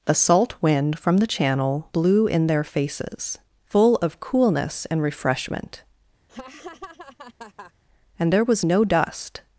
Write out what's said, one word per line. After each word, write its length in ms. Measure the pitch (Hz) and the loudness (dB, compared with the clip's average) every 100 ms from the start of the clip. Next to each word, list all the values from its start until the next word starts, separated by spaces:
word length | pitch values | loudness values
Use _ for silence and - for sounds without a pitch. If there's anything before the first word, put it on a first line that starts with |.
The 100 | - | 0
salt 400 | 156 - 175 240 - | 0 4 4 2 0
wind 360 | 160 143 147 156 | 2 2 0 -2
from 200 | - 185 | 0 2
the 100 | 220 | 0
channel 600 | - 139 135 135 143 - | 0 0 0 -2 -4 -4
blew 360 | 170 170 208 220 | 0 2 4 2
in 200 | 165 160 | 2 2
their 160 | 151 | 0
faces, 760 | 147 151 143 - - - - - _ _ _ | 0 -4 -4 -6 -10 -10 -12 -12 _ _ _
full 300 | 208 233 240 | 4 4 4
of 220 | 165 - | -2 -6
coolness 680 | - 254 240 143 147 - - | -2 2 2 2 -4 -8 -4
and 120 | 160 | -2
refreshment, 800 | 151 - 135 127 - - - - _ _ _ _ _ - 254 - 349 330 370 320 285 254 247 _ 220 - 185 _ _ _ _ - | -2 -2 -2 -2 -4 -8 -10 -20 _ _ _ _ _ -18 -18 -18 -18 -16 -18 -18 -20 -18 -20 _ -20 -18 -20 _ _ _ _ -4
and 120 | 170 | 0
there 120 | 190 | 2
was 220 | 233 220 | 2 0
no 200 | 165 185 | 2 2
dust. 580 | 208 165 - - - - _ | 2 2 0 -8 -16 -18 _